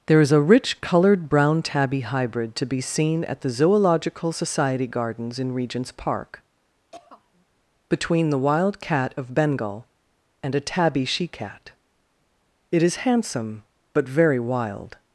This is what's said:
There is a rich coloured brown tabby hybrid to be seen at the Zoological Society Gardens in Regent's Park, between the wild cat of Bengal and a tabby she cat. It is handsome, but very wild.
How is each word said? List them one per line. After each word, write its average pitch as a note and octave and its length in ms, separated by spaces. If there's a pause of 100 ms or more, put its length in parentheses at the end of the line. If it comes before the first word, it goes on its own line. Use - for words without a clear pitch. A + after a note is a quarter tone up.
There D#3 140
is C#3+ 100
a D3+ 100
rich G3 400
coloured F3+ 480
brown D3 340
tabby C#3 380
hybrid A#2 560
to C#3 100
be C3 140
seen D#3+ 460
at - 160
the C#3 80
Zoological E3 840
Society C3+ 560
Gardens A#2 540
in B2+ 140
Regent's B2 380
Park, - 520 (1400)
between E3 400
the C#3 100
wild D#3 400
cat C3+ 380
of B2+ 160
Bengal A#2+ 540 (560)
and C3+ 120
a C#3+ 60
tabby C#3+ 460
she - 200
cat. - 440 (1000)
It E3 120
is F3 240
handsome, A#2 580 (300)
but C#3 120
very C#3 320
wild. A#2 600 (160)